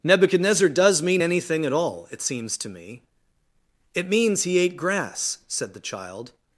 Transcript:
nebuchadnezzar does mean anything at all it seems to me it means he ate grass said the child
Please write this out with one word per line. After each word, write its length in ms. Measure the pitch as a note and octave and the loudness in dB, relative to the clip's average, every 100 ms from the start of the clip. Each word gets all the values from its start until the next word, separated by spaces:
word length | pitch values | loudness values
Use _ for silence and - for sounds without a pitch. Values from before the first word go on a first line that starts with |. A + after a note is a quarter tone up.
nebuchadnezzar 640 | D#3 F#3+ F#3+ F#3 G3 G#3 F#3 | 4 4 6 4 2 4 2
does 320 | C#3 G3 F3 | 6 4 4
mean 200 | E3 F#3 | 2 2
anything 460 | E3+ F3 - D#3+ | 2 0 -2 -2
at 80 | D3+ | 0
all 340 | D3 E3 F2 E2+ | 0 -2 -6 -16
it 100 | - | -8
seems 360 | - B2+ A2+ - | -6 -6 -8 -8
to 120 | G#2+ | -10
me 340 | F2+ F2 B2 _ _ _ _ _ _ _ _ _ | -12 -18 -20 _ _ _ _ _ _ _ _ _
it 140 | F3 F#3 | -8 0
means 360 | G#3+ A3+ G3 | 2 2 0
he 140 | F3 F3+ | 0 2
ate 200 | F3+ F3 | 2 0
grass 640 | E3+ G3+ A#2 - - - _ | -4 -2 -6 -6 -8 -8 _
said 260 | - A2 | -8 -8
the 60 | G2 | -10
child 520 | - G2+ F#2 F#2+ B2 _ _ | -12 -12 -12 -14 -16 _ _